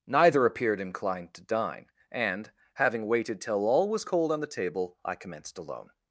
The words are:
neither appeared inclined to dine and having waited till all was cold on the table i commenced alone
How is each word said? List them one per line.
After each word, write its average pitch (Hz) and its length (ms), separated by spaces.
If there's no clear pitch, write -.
neither 143 380
appeared 110 360
inclined 92 540
to - 60
dine 95 460
and 107 400
having 117 300
waited 113 340
till 101 260
all 151 240
was 214 160
cold 165 280
on 151 80
the 147 80
table 92 560
i 92 120
commenced 82 420
alone 67 320